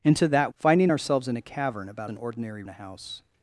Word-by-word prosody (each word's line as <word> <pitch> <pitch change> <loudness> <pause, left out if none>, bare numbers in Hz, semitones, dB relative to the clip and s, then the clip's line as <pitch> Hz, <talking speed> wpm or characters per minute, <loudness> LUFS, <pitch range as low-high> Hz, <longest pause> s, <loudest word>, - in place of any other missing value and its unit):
Into 155 +3 +5
that 145 0 +2
finding 170 +3 +5
ourselves 140 -4 0
in 120 - -2
a 115 - -9
cavern 125 -9 -6
about 105 +1 -11
an 105 - -11
ordinary 115 -3 -9
in 95 - -15
a - - -15
house. 95 -1 -14
120 Hz, 230 wpm, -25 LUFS, 105-145 Hz, -, Into